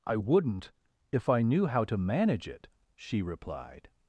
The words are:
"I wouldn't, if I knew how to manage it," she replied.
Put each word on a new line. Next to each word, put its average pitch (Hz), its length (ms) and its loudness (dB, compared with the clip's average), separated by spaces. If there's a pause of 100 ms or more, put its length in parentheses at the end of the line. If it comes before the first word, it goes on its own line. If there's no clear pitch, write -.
"I 113 120 0
wouldn't, 110 560 0 (400)
if 131 160 0
I 123 140 4
knew 147 240 4
how 127 200 0
to 107 120 -2
manage 110 500 0
it," - 200 -14 (280)
she - 260 -2
replied. 80 680 -10 (180)